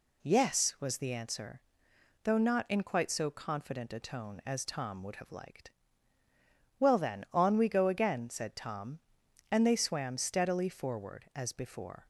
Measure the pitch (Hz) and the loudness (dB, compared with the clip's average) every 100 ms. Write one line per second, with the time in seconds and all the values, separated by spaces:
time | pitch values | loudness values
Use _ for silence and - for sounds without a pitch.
0 | _ _ 139 220 240 - - - 139 - | _ _ 4 4 6 2 0 -2 -6 -4
1 | 131 120 113 - 110 127 _ _ _ _ | -4 -6 -6 -8 -8 -14 _ _ _ _
2 | _ _ - 220 226 240 - 202 190 185 | _ _ 2 4 4 2 0 -2 2 0
3 | 156 - 151 - - 147 - 127 117 110 | 0 0 -2 -4 -4 -4 -4 -8 -6 -8
4 | - 131 107 101 - 135 - - 117 95 | -8 -8 -8 -8 -6 -6 -6 -6 -6 -6
5 | 98 - 123 156 - - - _ _ _ | -10 -12 -12 -12 -14 -20 -20 _ _ _
6 | _ _ _ _ _ _ _ _ 277 233 | _ _ _ _ _ _ _ _ 6 6
7 | 143 98 - - 185 214 226 190 185 185 | 2 -4 -2 2 4 4 4 4 2 2
8 | 220 127 117 - 110 - 120 104 107 156 | 0 0 -6 -8 -8 -8 -10 -8 -10 -12
9 | _ _ _ _ _ 220 226 226 - 160 | _ _ _ _ _ 4 6 4 0 -2
10 | 127 131 - 185 180 180 180 - 135 113 | -2 -4 -2 0 2 2 -2 -2 -4 -4
11 | 98 120 - - 123 - 127 - 92 - | -6 -14 -12 -8 -6 -6 -10 -8 -10 -12